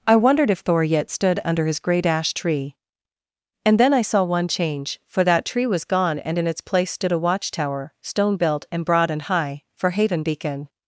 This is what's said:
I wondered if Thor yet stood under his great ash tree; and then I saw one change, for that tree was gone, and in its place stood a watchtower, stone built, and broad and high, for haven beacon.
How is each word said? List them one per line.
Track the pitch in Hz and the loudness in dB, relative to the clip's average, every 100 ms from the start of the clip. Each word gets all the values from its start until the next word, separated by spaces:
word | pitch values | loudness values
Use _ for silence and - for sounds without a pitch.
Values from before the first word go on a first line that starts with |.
| - | 4
I | |
wondered | 226 240 285 269 | 4 6 4 2
if | 185 | 0
Thor | - 165 | 0 0
yet | 160 156 - | 2 0 0
stood | - 190 180 | -2 0 0
under | - 165 | 0 -2
his | 156 156 | -2 -2
great | - 175 | 0 0
ash | 170 160 160 | 2 0 -2
tree; | - 175 147 139 _ _ _ _ _ _ _ _ _ | -4 -2 -2 -4 _ _ _ _ _ _ _ _ _
and | 214 214 | 2 4
then | 262 | 4
I | 277 | 2
saw | 220 208 | 2 0
one | 180 175 175 | 2 0 -2
change, | - 165 143 139 - _ | -2 -4 -4 -8 -12 _
for | - | 0
that | 180 170 | 2 2
tree | - 240 254 | 0 -2 0
was | 180 | -2
gone, | - 185 180 151 | -2 -2 0 -2
and | - 170 | -4 -2
in | 165 | -2
its | 160 | -4
place | - 185 185 | -2 -2 -2
stood | - 185 | -4 -2
a | 170 | 0
watchtower, | 170 190 - - 143 139 135 _ | 0 -2 -4 -4 -4 -4 -8 _
stone | - - 202 190 | -6 0 0 2
built, | 165 147 - | 0 0 -4
and | 170 | -6
broad | 165 170 165 | 0 2 2
and | 156 | -2
high, | 151 180 147 143 _ | -2 -2 -2 -8 _
for | _ 185 | _ -2
haven | 185 214 165 | 0 0 0
beacon. | 156 151 156 139 143 _ | -2 -4 -6 -6 -10 _